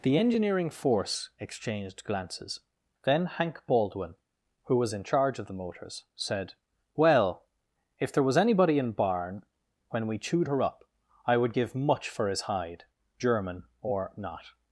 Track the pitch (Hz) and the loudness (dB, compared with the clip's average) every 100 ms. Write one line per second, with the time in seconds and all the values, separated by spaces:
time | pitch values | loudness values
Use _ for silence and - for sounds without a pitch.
0 | 135 147 240 233 208 185 165 - 139 110 | 2 2 4 2 2 0 -2 0 2 2
1 | 92 - - _ 110 - - 104 98 - | 0 -6 -10 _ -14 -8 -6 -6 -6 -10
2 | - 101 90 - 95 - _ _ _ _ | -6 -6 -6 -12 -12 -14 _ _ _ _
3 | - 151 175 - 170 - - 123 104 98 | 0 2 0 -2 -6 -6 2 2 2 -4
4 | 85 82 _ _ _ _ - 123 117 104 | -8 -10 _ _ _ _ 0 2 2 -2
5 | 92 143 135 120 101 95 90 - - - | 0 2 2 0 -8 -8 -8 -10 -16 -16
6 | _ - - 101 95 - _ _ _ - | _ -12 -4 -4 -4 -12 _ _ _ 2
7 | 160 139 98 85 _ _ _ _ _ _ | 6 6 4 0 _ _ _ _ _ _
8 | 131 - 135 131 220 196 175 147 123 104 | -2 2 4 4 4 4 4 2 0 0
9 | 98 90 90 98 _ _ _ _ _ 113 | 0 0 -4 -10 _ _ _ _ _ -4
10 | 110 110 - 170 165 139 98 - _ _ | -2 -4 -2 0 2 0 0 -4 _ _
11 | _ _ - 120 120 120 113 131 143 139 | _ _ 0 2 2 0 -2 -2 0 0
12 | - - 104 95 - 98 85 85 - _ | -2 -4 -2 -2 -4 -4 -4 -12 -18 _
13 | _ _ 123 113 92 90 - _ 107 98 | _ _ 0 0 -2 -8 -14 _ -4 -4
14 | 95 - 95 82 - _ _ | -4 -8 -10 -10 -16 _ _